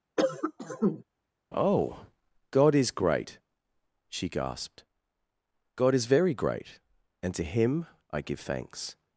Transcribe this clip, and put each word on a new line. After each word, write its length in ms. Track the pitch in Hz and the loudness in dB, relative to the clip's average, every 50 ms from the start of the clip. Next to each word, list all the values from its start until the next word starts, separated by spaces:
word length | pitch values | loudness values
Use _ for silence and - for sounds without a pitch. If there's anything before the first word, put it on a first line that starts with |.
| _ _ _ - 539 - - - - 320 _ _ - - 508 - 226 180 156 131 - _ _ _ _ _ _ _ _ _ | _ _ _ 0 0 0 0 -4 -8 -8 _ _ -14 -12 -4 0 0 0 0 -2 -14 _ _ _ _ _ _ _ _ _
"Oh! 540 | - - 131 190 202 120 73 60 - - - - _ _ _ _ _ _ _ _ | -4 0 0 2 2 2 0 -2 -6 -12 -18 -20 _ _ _ _ _ _ _ _
God 240 | - 135 143 156 147 | 4 6 6 6 6
is 160 | 143 127 - | 4 2 0
great!" 480 | - - 95 85 73 62 57 - - - _ _ _ _ _ _ _ _ _ _ _ _ _ _ | -2 0 2 4 4 2 0 -6 -16 -20 _ _ _ _ _ _ _ _ _ _ _ _ _ _
she 200 | - - 92 85 | -8 -6 -6 -4
gasped. 560 | - 73 67 65 60 - - - _ - _ _ _ _ _ _ _ _ _ _ _ _ _ _ _ _ _ _ _ | -4 -4 -4 -4 -6 -10 -12 -16 _ -20 _ _ _ _ _ _ _ _ _ _ _ _ _ _ _ _ _ _ _
"God 200 | - 127 131 131 | 2 2 2 2
is 120 | 131 113 | 2 2
very 280 | 117 135 139 185 185 131 | 4 4 4 4 2 0
great, 440 | 95 80 67 58 - - - - _ _ _ _ _ _ _ _ _ | 0 -2 -2 -2 -4 -8 -14 -20 _ _ _ _ _ _ _ _ _
and 120 | - 92 90 | -6 -4 -4
to 80 | - | -4
Him 440 | 82 76 92 117 113 120 139 170 165 - _ _ _ _ | -6 -2 2 2 2 2 2 -2 -4 -8 _ _ _ _
I 100 | - 76 | -8 -8
give 200 | 69 - 73 - | -6 -6 -8 -8
thanks. 560 | - - 69 64 - - - - - - - _ _ _ _ | -6 -6 -6 -6 -6 -12 -14 -14 -14 -14 -16 _ _ _ _